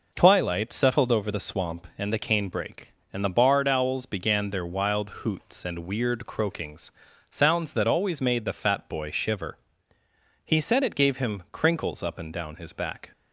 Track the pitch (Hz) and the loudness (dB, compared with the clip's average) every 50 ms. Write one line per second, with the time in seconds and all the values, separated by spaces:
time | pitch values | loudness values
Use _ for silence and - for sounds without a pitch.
0 | _ _ _ - - 185 202 196 131 98 87 92 113 - - - - 131 - 151 | _ _ _ 6 8 8 8 6 4 2 0 0 -2 -2 0 4 4 4 4 4
1 | 131 120 120 110 98 107 95 98 - - - 101 90 85 82 85 - - - - | 4 4 2 2 2 0 -4 -2 -4 -2 -2 -2 -2 -2 -4 -6 -10 -14 -8 -6
2 | 101 104 110 107 - - 113 107 101 92 82 90 80 - - - - - _ _ | -2 -2 -2 -2 0 0 0 0 0 -2 -4 -6 -6 -6 -12 -16 -20 -20 _ _
3 | _ _ - 98 101 98 90 117 123 131 139 139 139 139 135 131 131 131 131 131 | _ _ -6 -2 -2 2 4 4 6 6 4 4 2 2 2 2 0 0 -2 -4
4 | - _ - 95 87 110 107 104 104 101 98 95 87 87 90 95 98 104 104 107 | -4 _ -6 -2 0 2 2 2 0 -2 -2 -4 -4 -2 -2 0 0 2 0 0
5 | 104 101 - - - 113 98 - _ _ - - - 90 87 85 85 87 101 110 | -2 -4 -10 -4 -4 -4 -4 -4 _ _ -12 -8 -6 -6 -6 -6 -6 -6 -4 -2
6 | 120 120 123 113 113 - - - 107 101 - - 82 73 76 71 - - _ - | -2 -2 -2 -4 -8 -8 -4 -2 -2 -2 -2 -8 -10 -10 -10 -14 -14 -14 _ -20
7 | - - - _ _ _ - - 143 151 170 175 165 - - 113 104 110 131 170 | -20 -20 -20 _ _ _ 0 2 2 2 2 0 -2 -2 0 0 2 2 2 2
8 | 202 196 165 139 131 127 123 120 107 107 - - - 104 101 - _ _ 87 78 | 0 -2 -2 0 0 0 0 0 0 -4 -6 0 0 0 0 0 _ _ -6 -6
9 | 76 76 - - - - 110 92 85 73 - _ _ _ _ _ _ _ _ _ | -4 -4 -6 -4 -2 -2 -2 -2 -4 -10 -10 _ _ _ _ _ _ _ _ _
10 | _ _ _ _ _ _ _ _ _ - 160 156 151 - 226 269 269 214 143 - | _ _ _ _ _ _ _ _ _ 0 0 0 2 2 2 2 2 0 2 4
11 | 139 139 127 - 131 110 104 101 - _ - - - 165 170 156 - 87 - - | 2 2 4 0 -2 -2 -2 -6 -10 _ -4 2 2 2 2 2 -2 -4 -4 -2
12 | 95 85 - - 82 80 80 87 82 76 80 - 85 82 - - 90 80 85 - | -4 -4 -4 -6 -10 -6 -6 -6 -6 -6 -8 -10 -10 -10 -6 -4 -4 -6 -6 -10
13 | - - - _ _ _ | -16 -20 -20 _ _ _